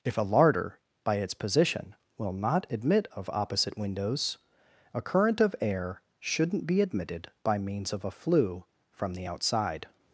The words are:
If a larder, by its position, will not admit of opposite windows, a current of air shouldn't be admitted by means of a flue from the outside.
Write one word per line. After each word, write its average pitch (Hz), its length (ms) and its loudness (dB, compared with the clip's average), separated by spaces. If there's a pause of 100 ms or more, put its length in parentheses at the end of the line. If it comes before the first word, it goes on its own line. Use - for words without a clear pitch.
If 120 140 -2
a 110 60 0
larder, 101 560 4 (240)
by 104 140 2
its 101 160 -2
position, 107 600 0 (220)
will 101 160 -2
not 113 360 0
admit 139 440 0
of 98 160 -8
opposite - 500 -2
windows, 101 600 -4 (560)
a 120 80 -4
current 214 380 2
of 208 200 4
air 95 420 -2 (180)
shouldn't 170 460 -2
be 185 160 2
admitted 87 480 -4 (140)
by 107 140 2
means 98 340 -4
of 98 120 -4
a 98 80 -4
flue 104 540 2 (260)
from 95 220 -4
the 90 120 -8
outside. 90 640 -2 (260)